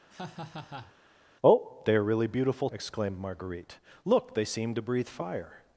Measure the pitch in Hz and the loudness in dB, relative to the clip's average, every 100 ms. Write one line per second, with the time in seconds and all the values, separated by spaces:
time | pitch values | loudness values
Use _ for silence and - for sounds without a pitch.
0 | - - 185 - 160 156 - 139 - - | -20 -14 -12 -12 -12 -12 -12 -14 -16 -20
1 | _ _ _ _ 147 226 - - 107 110 | _ _ _ _ 8 8 4 -4 2 4
2 | 104 110 113 120 131 131 135 110 - - | 4 2 0 0 0 0 -4 -6 -10 -4
3 | 101 92 98 90 92 87 87 - - - | -4 -4 -8 -8 -8 -8 -10 -20 -20 -12
4 | 180 240 - - 107 - 113 117 110 123 | 2 2 2 -2 -2 -2 -2 -4 -2 -2
5 | 120 - 175 143 85 - _ | -2 -8 -6 -6 -10 -18 _